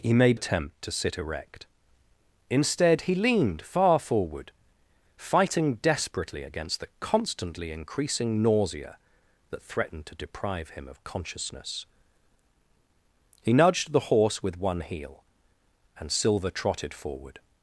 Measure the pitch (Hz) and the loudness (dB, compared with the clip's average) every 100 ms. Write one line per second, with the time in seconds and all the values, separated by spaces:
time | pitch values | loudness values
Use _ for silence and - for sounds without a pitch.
0 | 117 117 127 117 - 90 73 _ - - | 4 6 6 4 0 -2 -4 _ -10 -4
1 | - - 76 73 - - - _ _ _ | -4 -4 -6 -8 -10 -20 -20 _ _ _
2 | _ _ _ _ _ 127 147 - 175 160 | _ _ _ _ _ 0 0 4 6 6
3 | - 185 233 233 120 80 - 175 190 160 | 4 2 4 4 2 0 -4 2 6 4
4 | - 113 85 73 - _ _ _ _ _ | 4 0 0 -6 -14 _ _ _ _ _
5 | _ _ - 175 190 170 156 110 160 151 | _ _ 0 2 2 2 0 0 0 0
6 | - - 82 76 69 80 78 - - _ | -4 -6 -8 -10 -10 -10 -8 -8 -10 _
7 | - 220 226 - 87 80 82 80 76 - | 0 0 0 -6 -8 -6 -10 -10 -8 -6
8 | 147 - 120 110 113 107 95 76 67 - | -4 -2 0 2 4 4 2 -4 -12 -16
9 | _ _ _ _ _ - - - - 98 | _ _ _ _ _ -14 -8 -6 -4 -8
10 | - - - - 104 90 80 - 65 - | -14 -12 -12 -8 -6 -6 -8 -12 -14 -16
11 | - 95 82 - - 69 - - - _ | -10 -8 -8 -10 -12 -12 -12 -12 -14 _
12 | _ _ _ _ _ _ _ _ _ _ | _ _ _ _ _ _ _ _ _ _
13 | _ _ _ _ - 123 175 180 - 143 | _ _ _ _ 2 6 6 4 0 -2
14 | - 113 107 - 98 87 95 87 82 85 | 2 4 4 0 -6 -4 -4 -4 -6 -10
15 | 69 69 _ _ _ _ _ _ _ - | -10 -18 _ _ _ _ _ _ _ -14
16 | 78 - 113 104 90 - 107 85 - - | -6 0 2 2 0 -2 -4 -4 -8 -10
17 | 76 65 67 - _ _ | -10 -10 -14 -20 _ _